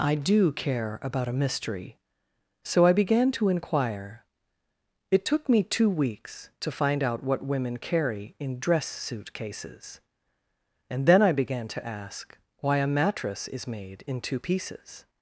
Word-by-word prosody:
I 145 +1 +3
do 185 +4 +4
care 120 -7 -3
about 130 -1 -3
a 120 - -3
mystery. 125 -8 -3 0.6
So 175 0 +6
I - - +9
began 225 +7 +4
to 215 -5 +1
inquire. 120 - -2 0.9
It 190 0 +3
took 300 -2 0
me 225 -4 +6
two 220 +4 +2
weeks 140 - -4
to - - -2
find 140 0 0
out 120 -3 -1
what 135 0 -1
women 130 -3 -2
carry 120 - -2
in 130 -3 -6
dress 165 -1 +2
suit 110 -5 -8
cases. 105 -3 -10 0.9
And 130 +2 -3
then 185 +4 +9
I 195 -6 +6
began 130 -4 -2
to 110 - -8
ask 105 -3 -10 0.2
why 140 0 +2
a 140 0 +1
mattress 145 - -1
is 130 -1 -8
made 100 -3 -10
in 130 -4 -5
two 130 - -3
pieces. 180 +8 -6
135 Hz, 160 wpm, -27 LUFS, 120-175 Hz, 0.9 s, I